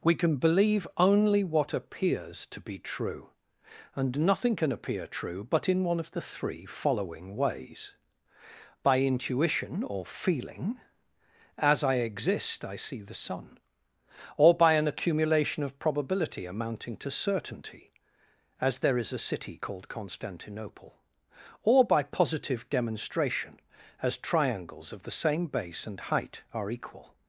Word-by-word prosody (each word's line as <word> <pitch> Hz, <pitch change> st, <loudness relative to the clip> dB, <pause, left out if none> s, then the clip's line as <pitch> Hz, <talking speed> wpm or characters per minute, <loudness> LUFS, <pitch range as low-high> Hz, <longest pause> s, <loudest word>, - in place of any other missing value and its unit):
We 170 Hz, +1 st, +6 dB
can 165 Hz, -4 st, +2 dB
believe 190 Hz, +6 st, +4 dB
only 205 Hz, +2 st, +6 dB
what 155 Hz, -5 st, +1 dB
appears -, -, -3 dB
to -, -, -10 dB
be -, -, -9 dB
true; -, -, -5 dB, 0.7 s
and 135 Hz, -1 st, -1 dB
nothing 195 Hz, +9 st, +3 dB
can 160 Hz, -7 st, +1 dB
appear 120 Hz, -, -4 dB
true 90 Hz, +3 st, -6 dB
but 155 Hz, -, +1 dB
in 185 Hz, 0 st, +3 dB
one 170 Hz, -1 st, +1 dB
of 165 Hz, -, -6 dB
the -, -, -5 dB
three -, -, -7 dB
following 95 Hz, 0 st, -3 dB
ways 120 Hz, -, -3 dB, 0.9 s
by 130 Hz, -1 st, +5 dB
intuition 135 Hz, +4 st, +1 dB
or 100 Hz, -2 st, -5 dB
feeling, 180 Hz, -, -3 dB, 0.7 s
as 150 Hz, 0 st, +4 dB
I 135 Hz, -1 st, +4 dB
exist, 115 Hz, -5 st, -1 dB
I -, -, -7 dB
see 105 Hz, -, -6 dB
the 105 Hz, +3 st, -10 dB
sun; -, -, -8 dB, 0.8 s
or 165 Hz, +3 st, +10 dB
by 165 Hz, -1 st, +7 dB
an 155 Hz, 0 st, +3 dB
accumulation 155 Hz, -1 st, +2 dB
of 140 Hz, -1 st, -4 dB
probability 150 Hz, -, -1 dB
amounting 115 Hz, +3 st, -6 dB
to 140 Hz, -, -6 dB
certainty, 195 Hz, +4 st, -4 dB, 0.7 s
as 130 Hz, -1 st, +1 dB
there 130 Hz, -, +3 dB
is 115 Hz, -7 st, -2 dB
a -, -, -2 dB
city -, -, -3 dB
called 95 Hz, -1 st, -8 dB
Constantinople; 105 Hz, 0 st, -9 dB, 0.7 s
or 250 Hz, +3 st, +7 dB
by 150 Hz, -, +5 dB
positive 140 Hz, -3 st, -1 dB
demonstration, 115 Hz, -3 st, -1 dB, 0.4 s
as -, -, 0 dB
triangles -, -, -1 dB
of -, -, -12 dB
the -, -, -4 dB
same 160 Hz, +2 st, +1 dB
base 90 Hz, -, -4 dB
and 100 Hz, -4 st, -8 dB
height -, -, -1 dB
are 105 Hz, -3 st, -3 dB
equal. 120 Hz, +1 st, -10 dB
140 Hz, 140 wpm, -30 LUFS, 115-170 Hz, 0.9 s, or